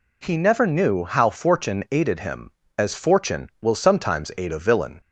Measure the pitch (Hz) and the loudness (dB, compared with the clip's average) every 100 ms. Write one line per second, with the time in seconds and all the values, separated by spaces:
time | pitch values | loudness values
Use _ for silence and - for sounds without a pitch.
0 | _ _ - 165 185 226 220 151 175 95 | _ _ -4 0 2 2 2 2 2 0
1 | 87 98 113 - 165 175 - 98 - 143 | 0 2 2 2 0 2 0 -4 -2 -2
2 | 143 87 92 64 58 _ _ - 104 - | 0 -2 -6 -10 -14 _ _ -4 -4 -2
3 | - 190 - 78 64 _ 113 110 - 196 | 2 2 2 -6 -8 _ -2 2 2 2
4 | - 78 78 - 90 78 92 117 65 60 | 0 -4 -6 -8 -6 -2 2 2 0 -10
5 | _ | _